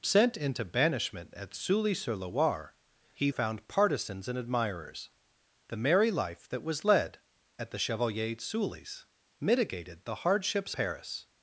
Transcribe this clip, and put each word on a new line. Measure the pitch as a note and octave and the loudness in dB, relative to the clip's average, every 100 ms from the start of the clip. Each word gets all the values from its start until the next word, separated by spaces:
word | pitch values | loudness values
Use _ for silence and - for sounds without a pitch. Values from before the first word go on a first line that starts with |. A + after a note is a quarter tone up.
Sent | - G3+ A#3+ | 6 6 4
into | G#3 D3 B2 | 2 -2 -2
banishment | G2 A#2 D#3 C3 - F2+ E2+ | -2 2 2 2 -4 -8 -12
at | - G2 | -12 -12
Sully | - - G#3 G#3+ | -8 0 2 2
sur | F3+ - | -2 -2
Loire, | G2+ F#2 A2+ D#3 E2 D#2 _ _ _ _ | -4 -2 2 2 0 -8 _ _ _ _
he | - C#3 | 0 0
found | C3+ A2 G#2+ - | 2 -2 -2 -2
partisans | - G3+ C#3 - F#2+ G2 | 2 4 2 -4 -6 -4
and | B2+ | -6
admirers; | A#2+ B2 A2 F2+ D2 - - _ _ _ _ _ - | 0 0 0 -2 -10 -12 -16 _ _ _ _ _ -10
the | G#2+ | -2
merry | B2+ F#3 A3+ | 2 4 4
life | F3 F2+ E2+ - | 2 -2 -6 -8
that | - | -6
was | D3+ D3+ G#3 | -4 0 4
led | F#3 E2+ - _ _ _ - | 4 4 -8 _ _ _ -12
at | A#2 | -8
the | G#2 | -4
Chevalier | - A2 A#2 G#2+ A2 A2+ | -2 2 0 0 -2 -4
Sully's | - A3+ F3 E2 - - - _ _ _ | -4 -2 -2 -4 -14 -16 -18 _ _ _
mitigated | D#3 B3+ - F#2 E2+ E2+ - | 2 2 2 -2 -8 -10 -8
the | A2 | -2
hardships | E3+ G3+ F#3 G3+ F#3+ | 2 2 0 -2 -2
Paris. | - G2 D#2 - - - _ | -2 -2 -2 -8 -12 -14 _